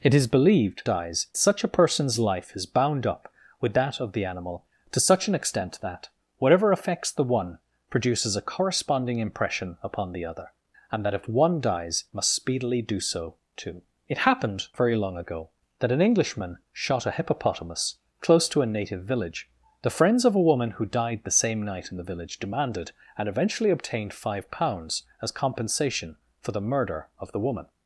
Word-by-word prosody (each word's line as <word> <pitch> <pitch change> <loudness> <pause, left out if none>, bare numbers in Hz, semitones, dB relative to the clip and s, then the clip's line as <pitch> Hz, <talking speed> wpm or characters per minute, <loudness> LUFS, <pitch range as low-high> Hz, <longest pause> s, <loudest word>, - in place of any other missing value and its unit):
It 140 -1 +6
is 140 -3 +6
believed 130 - +5
dies 85 -1 -1
such 200 0 +4
a - - 0
person's 155 -8 +4
life 100 -6 -1
is 95 -2 -4
bound 135 +4 +1
up - - -3 0.3
with - - -1
that 130 +1 +1
of 115 -6 -5
the 105 -3 -2
animal 90 -1 -8 0.3
to - - 0
such 190 +1 +6
an 200 - +2
extent 165 - -3
that, - - -9 0.3
whatever 180 +10 +6
affects 185 -2 0
the 150 - 0
one 105 - -1 0.3
produces 120 -3 +1
a 100 - -2
corresponding 140 -10 0
impression 95 -4 -3
upon 100 -3 -5
the 90 -2 -7
other, 85 -1 -10 0.4
and 110 -2 -4
that 105 - 0
if 100 - -5
one 155 +7 +3
dies 85 -9 -1
must - - +3
speedily 125 -2 -1
do 110 -4 -4
so 80 -2 -3 0.2
too. - - -11 0.3
It - - -4
happened 245 - +2
very 120 -2 +3
long 95 -3 -3
ago 85 -2 -9 0.3
that 125 -1 +1
an 150 - +2
Englishman 165 - +2 0.2
shot - - -1
a - - 0
hippopotamus 85 +1 -2 0.2
close 165 0 +6
to 145 - +3
a 115 -5 -1
native 100 -3 -5
village; 125 +3 -4 0.3
the - - -1
friends 225 +10 +5
of 240 -4 +6
a 185 -3 +5
woman 125 -8 +4
who 110 +3 -4
died 115 0 -2
the - - -9
same 110 -2 +4
night 95 -3 -7
in 95 - -11
the 90 +1 -11
village 85 -3 -8
demanded - - -4 0.3
and 105 0 -3
eventually 205 - +1
obtained 115 - -2
five - - -6
pounds 80 -2 -2 0.2
as - - -2
compensation 80 -2 -2 0.2
for - - -5
the 105 - -3
murder 125 +5 -2
of - - -12
the - - -4
woman." - - -3
115 Hz, 185 wpm, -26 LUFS, 95-150 Hz, 0.4 s, It